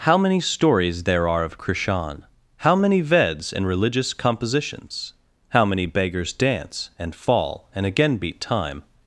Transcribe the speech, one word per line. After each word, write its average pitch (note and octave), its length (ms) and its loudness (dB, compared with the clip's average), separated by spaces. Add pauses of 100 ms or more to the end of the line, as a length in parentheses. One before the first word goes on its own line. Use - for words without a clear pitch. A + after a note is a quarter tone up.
How E3 120 6
many F#3+ 220 2
stories F2+ 640 2
there F2 260 2
are E2+ 140 0
of D#2+ 160 -8
Krishan! F2 640 -4 (420)
how E3 100 6
many G3 280 2
Veds B2+ 500 0
and F#2+ 160 -2
religious A#2 460 0
compositions! - 1000 -4 (380)
How A#2 160 4
many F#2+ 220 0
beggars F2+ 480 -2
dance, - 640 -4
and E2+ 160 -6
fall, F2+ 580 -2
and G2 100 -2
again A#2+ 340 2
beat F2 220 -6
time D2 440 -4 (240)